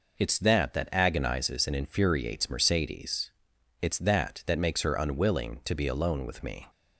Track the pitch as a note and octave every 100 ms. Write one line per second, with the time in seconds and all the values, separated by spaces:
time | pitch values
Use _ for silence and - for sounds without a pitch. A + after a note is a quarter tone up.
0 | _ _ G2 - G#2 A2 C#2+ D2 - F#2
1 | F#2 D#2 B1 B1+ - B1 - C#2 C#2 -
2 | F#2+ D2+ A1+ - - B1+ - E2+ D2+ -
3 | - - - _ _ _ _ _ - -
4 | F2+ G2+ B1+ - - D#2+ F2 - D#2+ G1+
5 | D2 C#2 G#2 D#2+ A1+ A#1 - D#2+ C#2 C2
6 | E2+ D2 B1 - A#1 G1+ - _ _